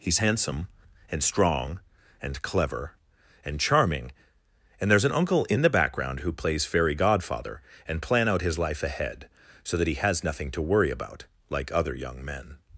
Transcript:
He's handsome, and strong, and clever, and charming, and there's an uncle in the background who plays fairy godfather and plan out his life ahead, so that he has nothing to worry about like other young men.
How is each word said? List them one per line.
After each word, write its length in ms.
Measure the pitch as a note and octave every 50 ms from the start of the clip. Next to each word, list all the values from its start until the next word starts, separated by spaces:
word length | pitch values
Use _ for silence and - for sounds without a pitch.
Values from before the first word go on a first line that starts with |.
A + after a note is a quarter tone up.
He's 160 | - F#2+ F2
handsome, 540 | - G#2+ G#2+ A2+ A2+ - - C2+ D2+ F2+ - - - - - - _ - -
and 140 | - D2+ C#2+
strong, 560 | - - G2+ F#2+ E2+ D2+ C2 B1+ C#2+ E2 F#2 - _ _ _ _ _ _ _
and 180 | - C#2 C#2 C#2
clever, 540 | - - - F#2+ D#2+ C#2 C2+ A#1+ C#2+ C#2+ _ _ _ _ _ _ _ _ - _ _
and 140 | C#2+ D2 D2
charming, 540 | - - C#3+ D#3 C3 F#2 D#2 C2 A#1+ B1 - _ _ _ _ _ _ _ _ _ _ _ _ _
and 80 | G#2 G#2
there's 160 | G#2 G2+ G2+
an 60 | C#3
uncle 340 | - D3 F3+ F3 F#3+ D#3+ -
in 160 | - G#2+ -
the 60 | D3+ E3
background 520 | - F#2 D2+ C2 - - C2 C2 C2 -
who 100 | D#2 F2+
plays 340 | D#2 - - E2 D#2+ D#2 -
fairy 300 | - - E2+ E2 D#2+ D2+
godfather 680 | D#2 F#2 G#2 G#2+ F#2+ - - B1+ A1+ - - A1 - _ - - - -
and 160 | - D#2+ D#2+
plan 280 | - - B2 A#2+ A#2 A2+
out 120 | G2 F2
his 200 | F2+ F2 D#2 E2
life 240 | E2 D#2 D2+ - -
ahead, 440 | C#2+ C#2 - D2 A#1+ - - - _ _ _ - - - - _
so 120 | - -
that 120 | E2+ E2 E2
he 60 | D2+
has 280 | - - G2+ F2+ -
nothing 300 | - E2 D2+ - D2+ C#2
to 100 | - D2
worry 260 | D#2 E2 G2+ G#2+ F#2 C#2+
about 360 | B1 B1 - G#1 - - - _ _ _ _ _
like 220 | D2 D2 C2+ -
other 240 | - E2+ D#2+ D2 B1+
young 280 | B1+ C2 B1 B1 B1+ C2
men. 340 | C#2 C#2+ C2 A#1 A#1+ C#2+ - _ _ -